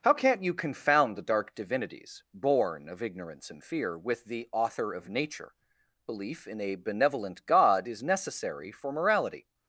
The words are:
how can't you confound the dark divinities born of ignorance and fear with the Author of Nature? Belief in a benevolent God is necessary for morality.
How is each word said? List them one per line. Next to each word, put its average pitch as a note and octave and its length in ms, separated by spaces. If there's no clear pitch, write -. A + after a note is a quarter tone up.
how C#4 100
can't B3+ 300
you F3+ 120
confound D3 600
the G2+ 60
dark G#2+ 320
divinities G#2+ 680
born F#2 560
of F2+ 140
ignorance F2 480
and - 120
fear G2+ 360
with A2+ 260
the A#2 260
Author A2+ 440
of F2 160
Nature? B2+ 420
Belief A2+ 420
in G#2+ 100
a G2 180
benevolent G#2 680
God A2+ 420
is A2+ 160
necessary A2 680
for C#3 220
morality. D#3 560